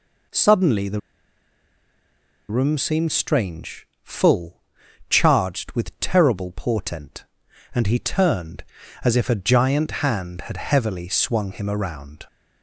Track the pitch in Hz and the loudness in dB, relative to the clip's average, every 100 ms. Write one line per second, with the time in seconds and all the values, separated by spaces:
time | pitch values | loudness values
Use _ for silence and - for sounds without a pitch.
0 | _ _ _ - - 208 180 104 98 104 | _ _ _ 0 4 6 4 2 0 -4
1 | _ _ _ _ _ _ _ _ _ _ | _ _ _ _ _ _ _ _ _ _
2 | _ _ _ _ - 113 139 151 - 156 | _ _ _ _ -4 0 2 0 0 0
3 | 165 - - 139 95 80 80 - _ _ | 0 -2 0 0 0 -6 -12 -16 _ _
4 | - - 180 101 85 _ _ _ _ _ | -18 2 4 4 -2 _ _ _ _ _
5 | - - 160 131 92 - - - 107 _ | -2 2 4 4 2 -6 -6 -4 -4 _
6 | - 185 151 92 90 - 131 110 - 80 | 2 4 4 2 -6 -4 -2 -2 -4 -10
7 | 73 - _ _ _ _ _ 123 110 120 | -10 -18 _ _ _ _ _ 0 2 0
8 | - - 185 101 82 85 - - - - | 0 2 2 2 -4 -14 -16 -20 -20 -4
9 | 127 117 117 110 - 123 131 143 151 - | 0 0 0 -2 2 2 2 0 -2 -2
10 | 143 104 90 90 - 92 - 143 110 92 | -2 -2 -6 -10 -10 -10 0 2 2 -4
11 | 87 - - 113 101 - 101 104 92 76 | -4 -4 0 -2 -2 -4 -4 -2 -4 -8
12 | 71 73 - _ _ _ | -14 -16 -20 _ _ _